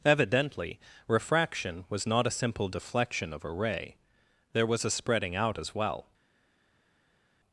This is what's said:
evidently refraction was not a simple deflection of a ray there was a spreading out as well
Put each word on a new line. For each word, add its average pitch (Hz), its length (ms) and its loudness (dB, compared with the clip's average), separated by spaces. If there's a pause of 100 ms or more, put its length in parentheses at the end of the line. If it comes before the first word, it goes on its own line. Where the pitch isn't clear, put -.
evidently 127 760 2 (280)
refraction 110 800 0
was 104 180 -2
not 117 180 4
a 120 60 0
simple 113 380 -2
deflection 92 640 -4
of 76 120 -10
a 80 60 -6
ray 85 460 -4 (560)
there 113 140 4
was 113 180 0
a 107 60 0
spreading 101 440 -2
out 107 260 -2
as 80 160 -8
well 101 340 -4 (1400)